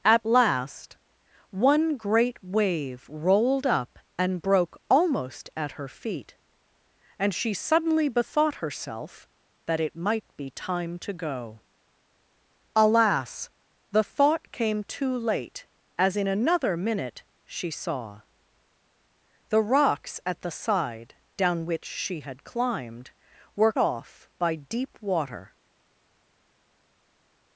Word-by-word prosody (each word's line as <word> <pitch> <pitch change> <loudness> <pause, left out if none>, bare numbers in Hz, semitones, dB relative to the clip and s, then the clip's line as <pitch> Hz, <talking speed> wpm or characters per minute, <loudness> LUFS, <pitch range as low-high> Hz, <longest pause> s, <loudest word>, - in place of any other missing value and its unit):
At 225 +2 +7
last, 220 - +2 0.5
one 295 +10 +4
great 230 0 +1
wave 175 -10 -1
rolled 205 - +3
up 125 - 0 0.2
and 185 0 0
broke 190 -2 +2
almost 270 - +2
at 150 -3 -4
her 140 - -8
feet, 155 - -8 0.8
and 200 -1 +1
she 225 +2 0
suddenly 315 - +2
bethought 290 +5 +2
herself - - -8 0.4
that 165 -1 +1
it 160 -1 -2
might 210 +6 -1
be 140 -2 -7
time 175 +4 -4
to 200 - -6
go. 125 - -7 1.1
Alas! 215 - +4 0.4
the 215 +1 +5
thought 295 +8 +2
came 215 -3 -1
too 260 +4 -3
late, 240 - -3 0.3
as 190 +2 +3
in 200 - +1
another 230 - +2
minute 175 - -3 0.2
she 175 - -5
saw. 125 - -6 1.3
The 220 0 +5
rocks 270 +6 +2
at 180 -2 -3
the 175 - -5
side, 145 - -2 0.2
down 175 -4 +1
which 165 -2 -3
she 180 -5 -4
had 135 -1 -11
climbed, 130 - -4 0.4
were 220 +1 +5
off - - -2
by 170 -2 +1
deep 230 - -6
water. 155 - -3
195 Hz, 115 wpm, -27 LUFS, 160-230 Hz, 1.3 s, At